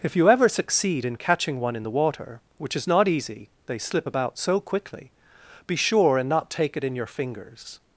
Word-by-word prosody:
If - - -4
you 180 +4 +8
ever 245 -1 +6
succeed 175 -10 0
in 120 -1 -5
catching 175 -4 0
one 120 -1 -3
in 110 -1 -9
the 110 - -7
water, 140 -4 -2 0.2
which 140 -4 -7
is - - -5
not 185 +5 +5
easy, 155 - -3 0.2
they - - -6
slip - - -3
about 130 -3 -3
so 190 +2 +1
quickly, 195 0 -7 0.5
be 175 - -3
sure 195 -10 +4
and 130 - -3
not 160 0 0
take 155 -2 -2
it 145 - -6
in 130 -1 -3
your 120 -2 -5
fingers. 125 -4 -10
150 Hz, 210 wpm, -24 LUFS, 125-180 Hz, 0.5 s, you